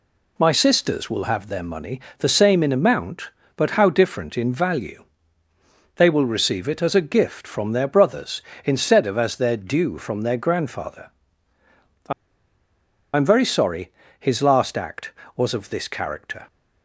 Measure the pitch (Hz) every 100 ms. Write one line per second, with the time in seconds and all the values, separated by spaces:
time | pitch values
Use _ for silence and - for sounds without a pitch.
0 | _ _ _ _ 165 151 277 - - 98
1 | - 110 92 113 104 98 87 80 78 131
2 | - - 143 - 202 185 151 131 196 220
3 | 90 87 - _ _ - 151 - 196 160
4 | 185 - 78 117 117 127 180 160 87 -
5 | _ _ _ _ _ _ _ _ _ -
6 | 175 147 127 107 - 101 104 156 170 196
7 | 151 233 147 - - - 107 120 139 196
8 | 175 - - - - - - 135 - 226
9 | 110 101 113 - 123 117 95 147 160 76
10 | - 104 113 123 156 175 147 - - -
11 | - _ _ _ _ _ _ _ _ _
12 | - - _ _ _ _ _ _ _ _
13 | _ 147 139 226 254 - 101 85 - _
14 | _ _ - 113 139 131 113 - 85 -
15 | - _ - - 123 113 - 98 - -
16 | 82 76 - - - _ _ _